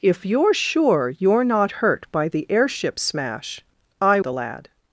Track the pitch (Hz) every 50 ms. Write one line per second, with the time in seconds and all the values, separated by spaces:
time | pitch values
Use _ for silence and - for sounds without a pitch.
0 | - 190 175 - - 185 214 269 339 427 392 - - - - 320 320 262 185 147
1 | 123 123 139 _ 185 190 208 240 254 247 226 214 202 196 - - 233 208 135 -
2 | - _ - 160 151 160 - 151 - - 196 220 262 262 - - - 143 - -
3 | - - - 156 135 123 107 131 - - - - _ _ _ _ _ _ _ _
4 | 196 196 202 202 190 131 127 127 120 117 - - - - _ _ _ _